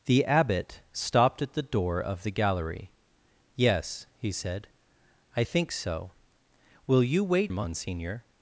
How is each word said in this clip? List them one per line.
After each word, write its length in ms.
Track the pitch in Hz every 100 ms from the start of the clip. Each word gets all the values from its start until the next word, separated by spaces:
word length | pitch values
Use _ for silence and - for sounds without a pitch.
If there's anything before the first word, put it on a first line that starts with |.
| -
The 180 | 127
abbot 560 | - 147 135 90 - - _
stopped 480 | - - 123 123 -
at 120 | 139
the 80 | -
door 400 | 135 113 90 87
of 220 | - 95
the 80 | 110
gallery. 580 | 98 101 90 80 87 101 _ _ _ _ _ _
"Yes," 520 | - 120 90 - - - _
he 140 | 107
said, 360 | 92 92 95 - _ _ _ _ _ _ -
"I 60 |
think 300 | 117 170 170
so. 400 | - - 82 92 _ _ _ _ _ _ _ -
Will 160 | 131
you 180 | 123 170
wait 300 | 202 180 202
Monsignor?" 760 | 95 90 82 - 87 85 113 _ _